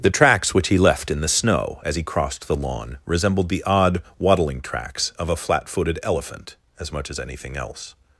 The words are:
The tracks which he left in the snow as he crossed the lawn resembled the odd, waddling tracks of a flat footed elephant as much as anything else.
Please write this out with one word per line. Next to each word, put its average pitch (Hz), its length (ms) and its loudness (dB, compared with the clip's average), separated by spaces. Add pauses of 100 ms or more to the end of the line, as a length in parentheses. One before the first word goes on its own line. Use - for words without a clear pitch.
The - 80 4
tracks 117 460 6
which 95 160 2
he 95 80 4
left 85 340 4
in 73 80 -2
the 78 80 -2
snow 78 540 0
as 76 140 -4
he 82 80 -4
crossed - 420 -4
the - 100 0
lawn 64 500 -6
resembled 92 420 2
the 90 160 -4
odd, 92 380 4 (160)
waddling 87 420 2
tracks - 580 -8
of 85 120 -4
a 82 80 0
flat - 320 -2
footed 82 340 -2
elephant - 540 -6 (200)
as - 140 -10
much 73 180 -8
as 65 80 -8
anything 64 380 -10
else. - 400 -12 (240)